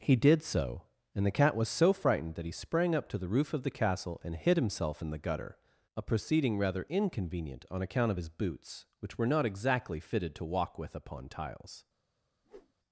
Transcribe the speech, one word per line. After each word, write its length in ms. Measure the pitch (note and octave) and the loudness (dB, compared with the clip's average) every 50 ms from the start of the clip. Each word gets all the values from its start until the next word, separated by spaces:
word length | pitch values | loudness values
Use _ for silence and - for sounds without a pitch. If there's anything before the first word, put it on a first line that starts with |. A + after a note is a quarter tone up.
He 140 | - - C3+ | 6 4 4
did 260 | A2+ C3+ C#3+ E3 D#3 | 8 8 6 6 6
so; 460 | - - - E2+ C#2 B1 A#1+ - - _ _ _ _ _ _ | 2 -2 0 0 0 0 -6 -8 -12 _ _ _ _ _ _
and 140 | G#2 G2+ | 0 0
the 100 | G2+ - | 2 4
cat 180 | - C#3+ D3 - | 4 4 4 4
was 140 | A2 A2+ - | 2 -2 -2
so 240 | - - D#3+ F#3 G3 | 2 4 4 4 4
frightened 400 | - - C#3 A2 D2+ D#2 E2 D#2+ | 4 2 2 2 2 0 -6 -6
that 120 | - E2 | -6 -6
he 60 | E2+ | -6
sprang 440 | - - - _ - E3 F3 F3 E3 | -8 -8 -8 _ 0 0 2 2 0
up 120 | D3 - - | -2 -2 -4
to 100 | - F#2+ | -6 -4
the 80 | F2+ | -2
roof 260 | F2 G2+ C3 D3+ - - | 2 2 2 2 2 -4
of 80 | C#3 | -4
the 80 | C3 D3 | -4 -4
castle 500 | - - A#2 G2+ F#2 - - F2+ E2+ - - | -2 2 2 2 2 0 -2 -8 -8 -6 -6
and 120 | F2 E2 | -6 -6
hid 220 | D#2+ - F3 F3+ | 0 2 4 4
himself 460 | E3+ C3 G#2 - - E2+ D#2 D2 - | 4 2 0 0 -2 -2 -2 -2 -4
in 80 | E2 D#2 | -6 -6
the 80 | D#2 D2+ | -6 -4
gutter 400 | - F2+ D#2+ C#2+ A1 G1+ - _ _ _ _ _ _ _ _ | -2 -2 -2 -2 -4 -10 -12 _ _ _ _ _ _ _ _
a 80 | - | -10
proceeding 540 | - - A#2+ G#2+ - - D#3 D#3+ C#3+ A#2+ G#2+ | -2 0 0 0 2 2 2 2 2 2 2
rather 300 | G2+ G2+ F#2+ F2+ F#2 - - | 2 2 0 0 -2 -4 -2
inconvenient 800 | D#3+ G3 G#3+ F#3 - - F#2 E2 F2+ F2 D#2+ D2 C2 A#1+ - - | 0 0 0 0 0 -2 -4 -2 -2 -4 -4 -6 -8 -12 -12 -6
on 120 | F2 F#2 | -4 -4
account 280 | F#2+ - - B2+ A#2+ A2+ | -4 -2 0 0 2 2
of 60 | G2 | 0
his 160 | F2 E2+ D#2+ | -2 -4 -8
boots, 560 | - - A2 F2+ D2 - - - - - - _ _ _ | -4 -2 -2 -2 -2 -6 -14 -18 -18 -18 -20 _ _ _
which 180 | - G2 - | -12 -10 -2
were 80 | - A2+ | 0 0
not 200 | A#2+ D3 D#3 C#3 | 2 2 2 2
exactly 540 | A2 F#2+ G2 G#2 C3 B2+ B2+ - - E2+ D#2 | 0 -2 -2 0 0 0 0 -2 -4 -8 -8
fitted 360 | - - - G#2+ F2+ D#2+ D2 | -6 -4 -2 -2 -2 -2 -6
to 100 | - F2 | -8 -6
walk 320 | D#2+ F2 F#2 F2 - - | -2 0 -2 -2 -2 -4
with 160 | - D#2+ - - | -10 -10 -8 -10
upon 340 | - - - D#2 C2 C2 | -12 -12 -10 -12 -12 -12
tiles. 560 | C#2 - - D#2 C#2 - - - - - - _ _ _ _ _ _ _ _ _ _ _ _ _ _ G#4 G4 _ _ _ _ _ _ | -12 -10 -8 -8 -8 -10 -12 -16 -18 -18 -20 _ _ _ _ _ _ _ _ _ _ _ _ _ _ -20 -20 _ _ _ _ _ _